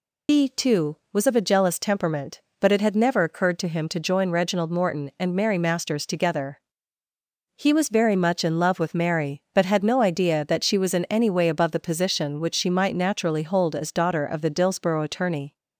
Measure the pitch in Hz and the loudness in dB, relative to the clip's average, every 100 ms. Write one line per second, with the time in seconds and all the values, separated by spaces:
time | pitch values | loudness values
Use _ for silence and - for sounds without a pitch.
0 | _ _ - 294 269 - 262 202 151 160 | _ _ 0 2 2 0 2 2 0 -6
1 | _ 202 262 226 180 196 190 - - 202 | _ 0 2 0 2 2 2 0 -2 -2
2 | 170 151 139 - _ _ 196 202 214 202 | -2 -4 -8 -16 _ _ 2 4 2 2
3 | 240 254 165 - 180 175 180 160 160 175 | 2 2 0 0 -2 0 -4 -4 -4 -4
4 | 156 190 190 170 175 180 165 170 180 147 | -2 0 0 0 -2 -2 -2 0 -2 -2
5 | 143 - 180 180 220 185 170 170 - 147 | -8 -6 -4 0 0 0 0 -2 -4 -6
6 | - 156 175 165 139 143 _ _ _ _ | -4 -2 0 0 -6 -10 _ _ _ _
7 | _ _ _ _ _ _ 285 302 294 220 | _ _ _ _ _ _ 2 2 2 2
8 | 226 190 175 175 165 165 175 185 160 170 | 4 4 2 0 0 2 0 0 -2 0
9 | 170 165 143 143 _ 202 185 208 202 262 | 0 0 -4 -8 _ 0 2 2 2 2
10 | 208 165 180 156 147 165 - 202 185 180 | 2 2 0 0 0 -2 0 0 0 -2
11 | 180 214 233 180 170 156 170 160 - 160 | -2 0 2 2 0 2 0 0 -4 -2
12 | 185 - 147 147 165 - 185 180 190 175 | -2 -2 -4 -4 -4 -2 0 0 0 0
13 | 180 208 175 156 156 190 170 - 156 - | -2 -2 -2 -2 0 0 0 -2 -4 -2
14 | 170 170 143 156 160 151 185 185 170 160 | 0 0 -4 -2 -4 0 0 0 -2 -2
15 | 151 - 180 156 143 _ _ | -4 -4 -4 -4 -8 _ _